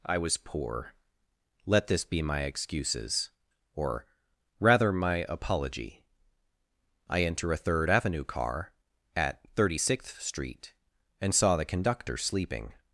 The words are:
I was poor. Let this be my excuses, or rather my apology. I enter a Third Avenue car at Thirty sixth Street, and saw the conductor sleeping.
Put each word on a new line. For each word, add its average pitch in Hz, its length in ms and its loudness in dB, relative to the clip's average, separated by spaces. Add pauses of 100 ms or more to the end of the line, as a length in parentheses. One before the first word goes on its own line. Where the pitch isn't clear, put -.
I 90 120 0
was 82 200 0
poor. 62 560 -6 (720)
Let 104 220 4
this 90 180 0
be 82 160 -2
my 73 200 0
excuses, 69 880 -4 (460)
or 65 300 -2 (540)
rather 113 320 6
my 90 380 2
apology. 69 760 -4 (1040)
I 90 140 2
enter 85 280 0
a 80 60 0
Third 80 320 0
Avenue 90 340 2
car 62 500 -4 (420)
at 76 260 -2 (140)
Thirty 92 220 2
sixth - 460 -4
Street, - 520 -8 (460)
and 98 140 0
saw 95 220 4
the 78 100 0
conductor 92 520 -2
sleeping. 60 560 -4 (200)